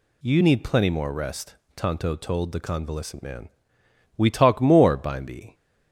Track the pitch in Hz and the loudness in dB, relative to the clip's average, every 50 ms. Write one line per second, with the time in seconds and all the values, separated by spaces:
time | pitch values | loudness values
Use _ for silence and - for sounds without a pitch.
0 | _ _ _ _ - 120 139 165 180 165 139 113 - - - 123 104 92 85 78 | _ _ _ _ -4 0 2 4 4 4 4 2 0 0 0 2 2 2 0 -2
1 | 73 71 71 76 73 65 - - - - _ _ _ _ _ - - 92 82 80 | -4 -4 -6 -6 -8 -8 -8 -12 -14 -16 _ _ _ _ _ -6 -4 -4 -4 -4
2 | - 85 78 78 - - 90 87 87 87 85 82 - - 87 80 80 78 78 76 | -4 -4 -6 -6 -6 -6 -4 -4 -4 -4 -6 -10 -8 -6 -6 -6 -6 -6 -8 -10
3 | 76 - - 71 - 69 65 58 - - _ _ _ _ _ _ _ _ _ _ | -10 -12 -14 -14 -12 -12 -12 -12 -14 -18 _ _ _ _ _ _ _ _ _ _
4 | _ _ _ - 110 113 - - 139 127 113 - 127 139 160 165 143 87 71 67 | _ _ _ 0 0 0 4 4 4 4 4 2 4 6 8 8 8 6 4 0
5 | 71 73 69 67 67 62 62 - - 110 _ _ _ _ _ _ _ _ | -4 -8 -8 -8 -10 -12 -14 -16 -18 -20 _ _ _ _ _ _ _ _